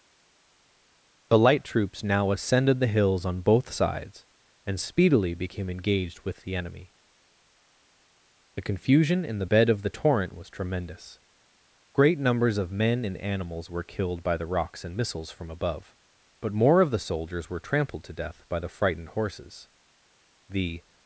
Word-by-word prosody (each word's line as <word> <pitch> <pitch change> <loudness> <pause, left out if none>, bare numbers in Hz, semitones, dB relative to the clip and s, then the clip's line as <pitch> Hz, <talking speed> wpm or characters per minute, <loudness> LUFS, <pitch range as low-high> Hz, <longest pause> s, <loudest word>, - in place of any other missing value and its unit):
The 115 - +8
light 125 +5 +6
troops 100 -4 -2
now 100 -1 +2
ascended 130 +6 +3
the 130 - +3
hills 100 -4 +2
on 90 -1 -3
both 110 +6 +4
sides, - - -3 0.4
and 95 -2 -4
speedily 130 - +3
became 90 +2 -6
engaged 90 -1 -2
with - - -7
the 95 0 -7
enemy. 90 0 -9 1.6
The - - -6
confusion 150 - +3
in 110 -8 -6
the 95 - -3
bed 110 +5 +5
of 105 -3 +2
the 100 - -1
torrent 120 -12 +1
was 85 -1 -16
tremendous. 90 -2 -8 0.7
Great 145 +5 +5
numbers 120 -5 +2
of 95 -3 -2
men 115 +5 +1
and 95 -4 -5
animals 90 -4 -6
were 85 0 -6
killed 90 -2 -5
by 85 -2 0
the 85 0 -7
rocks 90 0 -4
and 85 - -9
missiles 105 -9 -4
from 85 -3 -13
above, 80 - -6 0.4
but 110 - -5
more 130 - +6
of 185 -6 +5
the 110 - 0
soldiers 80 +1 -6
were 90 - -6
trampled 135 - -2
to - - -13
death - - -10
by 85 -1 -4
the 85 - -7
frightened 85 -4 -2
horses. 105 -4 -7 0.8
The 90 -3 -4
100 Hz, 160 wpm, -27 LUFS, 90-115 Hz, 1.6 s, The